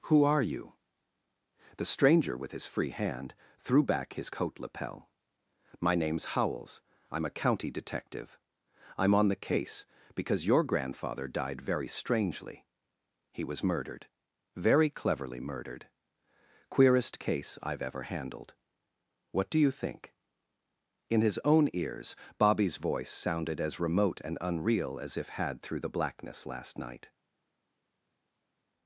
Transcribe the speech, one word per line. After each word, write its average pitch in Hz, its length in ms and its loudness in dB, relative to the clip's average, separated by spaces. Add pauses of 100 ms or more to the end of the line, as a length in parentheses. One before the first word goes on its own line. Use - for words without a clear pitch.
"Who 151 180 6
are 147 180 4
you?" 104 320 -4 (1040)
The - 80 -2
stranger 139 500 4
with 65 160 -8
his - 140 -8
free 80 240 -2
hand 67 440 -4 (260)
threw 139 240 4
back 73 300 -2
his - 160 -8
coat - 320 -4
lapel. - 520 -8 (720)
"My 87 140 4
name's 80 420 0
Howells. 73 440 -2 (300)
I'm 80 140 -2
a 73 120 -6
county 104 340 0
detective. - 680 -8 (580)
I'm 98 180 4
on 104 140 6
the 98 80 2
case, - 480 -4 (300)
because 90 320 -2
your 135 160 4
grandfather 67 680 -4
died 69 320 -4
very 73 280 -4
strangely. - 760 -4 (680)
He 80 120 -6
was 73 180 -4
murdered, 76 440 -2 (480)
very 131 340 4
cleverly 67 520 -2
murdered. 64 480 -8 (840)
Queerest 127 480 4
case - 440 -4
I've 71 200 -4
ever 65 200 -6
handled. 67 520 -8 (800)
What 95 180 0
do 160 80 2
you 143 120 6
think?" - 440 -8 (960)
In 110 140 4
his 104 220 2
own 151 280 6
ears 64 420 -4 (220)
Bobby's 104 400 4
voice 69 340 -2
sounded 82 500 -2
as 78 200 -2
remote 87 420 2
and 80 180 -4
unreal 82 580 0
as 71 180 -8
if 76 140 -6
had 71 320 -4
through 76 180 -6
the - 80 -6
blackness - 580 -4
last 64 300 -10
night. 62 320 -10 (1800)